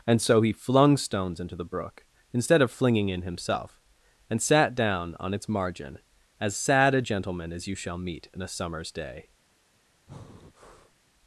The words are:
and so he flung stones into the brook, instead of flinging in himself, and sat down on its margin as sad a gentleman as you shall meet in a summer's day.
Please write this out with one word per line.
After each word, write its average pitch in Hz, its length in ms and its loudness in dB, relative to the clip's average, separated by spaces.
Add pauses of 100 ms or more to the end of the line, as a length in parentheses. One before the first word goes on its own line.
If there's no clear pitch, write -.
and 117 140 4
so 113 200 6
he 110 100 4
flung 135 460 6
stones 92 420 -4
into 87 160 -8
the 87 100 -6
brook, 85 400 -10 (280)
instead 143 280 4
of 123 100 2
flinging 113 380 2
in 92 120 -4
himself, 90 580 -6 (500)
and 113 120 -2
sat 151 340 2
down 92 440 -2
on 92 140 -4
its 104 160 -8
margin 90 500 -6 (400)
as 107 180 -4
sad 135 380 4
a 131 60 2
gentleman 92 520 -4
as 85 160 -8
you 98 80 -6
shall 87 220 -8
meet 90 360 -8
in 92 80 -10
a 90 60 -6
summer's 82 440 -8
day. 67 380 -12 (2000)